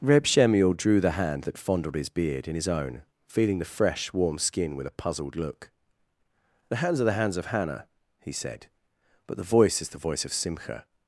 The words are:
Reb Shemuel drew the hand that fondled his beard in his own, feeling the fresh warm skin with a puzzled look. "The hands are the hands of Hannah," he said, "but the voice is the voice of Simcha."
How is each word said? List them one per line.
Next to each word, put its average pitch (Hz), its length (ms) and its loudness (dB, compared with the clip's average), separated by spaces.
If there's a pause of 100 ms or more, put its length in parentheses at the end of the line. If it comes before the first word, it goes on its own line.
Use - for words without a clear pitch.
Reb 143 220 6
Shemuel 104 480 6
drew 104 260 4
the 90 120 4
hand 76 320 -2
that 71 160 -8
fondled 78 400 -2
his 71 120 -4
beard 71 380 -2
in 80 80 -6
his 82 140 -4
own, 69 340 -4 (240)
feeling 104 320 0
the 80 60 -4
fresh - 480 -2
warm 85 260 0
skin 78 380 -4
with 67 100 -8
a - 80 -12
puzzled 76 400 -6
look. 78 380 -8 (960)
"The 120 80 -4
hands 160 240 -2
are 117 40 2
the 107 140 2
hands 101 180 0
of 87 100 -6
Hannah," 90 420 -4 (340)
he - 80 -10
said, - 360 -10 (600)
"but - 100 -8
the 98 180 -2
voice 110 260 6
is 78 80 -10
the - 160 -14
voice 76 200 -2
of - 80 -10
Simcha." - 520 -8 (220)